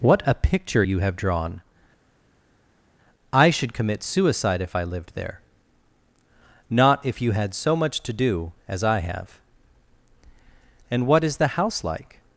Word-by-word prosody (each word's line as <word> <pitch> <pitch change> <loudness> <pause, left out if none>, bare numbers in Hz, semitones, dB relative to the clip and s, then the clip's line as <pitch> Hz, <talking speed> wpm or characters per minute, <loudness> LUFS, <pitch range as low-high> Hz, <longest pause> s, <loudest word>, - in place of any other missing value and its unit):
"What - - +5
a - - +4
picture 185 - +1
you 95 -2 +1
have 95 -2 -1
drawn! 85 -4 -3 1.7
I 150 +6 +8
should 130 -6 -2
commit 105 -3 -3
suicide 150 - +1
if 90 -1 -5
I 90 - -1
lived 85 0 -9
there." - - -9 1.3
"Not 135 +4 +5
if 125 -1 -4
you 120 -2 +1
had 100 -1 -2
so 155 +9 +1
much 160 -1 -1
to 120 - -5
do 95 -9 -2 0.2
as 95 +3 -5
I 110 -1 +2
have." 85 +1 -9 1.6
"And 125 0 0
what 160 +2 +6
is 150 -3 -2
the 155 - +3
house 210 +5 0
like?" - - -8
115 Hz, 150 wpm, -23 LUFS, 95-140 Hz, 1.7 s, I